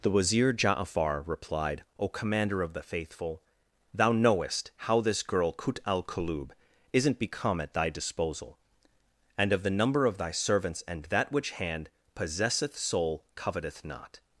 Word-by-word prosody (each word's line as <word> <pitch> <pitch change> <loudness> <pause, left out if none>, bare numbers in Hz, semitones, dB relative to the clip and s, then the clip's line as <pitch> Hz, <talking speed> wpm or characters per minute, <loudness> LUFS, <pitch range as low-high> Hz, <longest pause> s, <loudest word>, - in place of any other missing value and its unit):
The - - +4
Wazir 110 +6 +5
Ja'afar 95 - +1
replied, 75 -2 -3 0.2
"O - - -1
Commander 105 -3 0
of 80 - -6
the - - -6
Faithful, 80 -1 -7 0.5
thou 110 +1 +5
knowest 115 0 +3
how 115 +1 +3
this 110 -3 +2
girl 85 -3 +1
Kut - - -4
al 95 -2 +1
Kulub 80 -7 -5 0.4
isn't 130 +1 +4
become 110 - -1
at - - -9
thy - - +2
disposal 80 -3 -4 0.8
and 100 0 +4
of 95 - +3
the 100 - 0
number 125 +8 +4
of 95 - -1
thy 85 -1 -4
servants, 90 -1 +1
and 80 -4 -8
that 100 +9 +1
which 145 0 0
hand 80 -4 -5 0.2
possesseth 115 - 0
soul 80 -2 -1
coveteth - - -5
not. - - -12
95 Hz, 155 wpm, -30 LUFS, 80-110 Hz, 0.8 s, Wazir